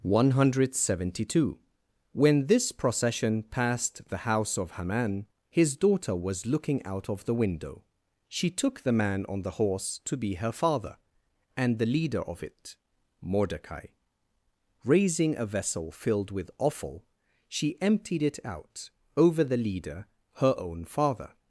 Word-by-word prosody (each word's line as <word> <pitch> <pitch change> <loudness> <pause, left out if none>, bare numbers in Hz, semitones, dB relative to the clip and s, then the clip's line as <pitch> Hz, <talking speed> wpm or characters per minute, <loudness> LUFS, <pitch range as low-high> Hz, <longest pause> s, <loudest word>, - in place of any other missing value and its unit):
(One 110 +8 +5
hundred 130 0 +4
seventy 95 -3 0
two) 165 +3 +1 0.5
When 145 +1 +5
this 245 +3 +5
procession 115 -3 0
passed 120 +2 -2
the - - -7
house 110 -1 +1
of 95 -4 -4
Haman, 100 +2 -3 0.2
his 160 -5 +3
daughter 195 - +3
was 95 +3 -4
looking 150 0 -1
out 95 0 -8
of 105 -1 -6
the 120 - 0
window. 95 -9 -3 0.4
She 180 - -1
took 270 - -1
the 130 - 0
man 100 -4 +1
on 95 0 -5
the 95 - -7
horse 95 -3 -1
to 150 - -2
be 105 -6 -3
her 115 +5 -3
father, 145 +1 -1 0.6
and 125 -3 +1
the 115 - +1
leader 155 +7 0
of 85 - -9
it, - - -13 0.4
Mordecai. 100 +2 -3 1.0
Raising 165 - +4
a 120 - -2
vessel 95 -5 -3
filled 105 -3 -2
with 95 -3 -6
offal, - - -3 0.4
she 150 -1 -2
emptied 195 -4 +1
it 145 - 0
out - - -11 0.3
over 160 +2 +6
the 130 -4 0
leader 95 -4 -5 0.3
her 130 -1 +4
own 85 -1 -8
father. 140 - -1
115 Hz, 150 wpm, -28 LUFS, 100-145 Hz, 1.0 s, over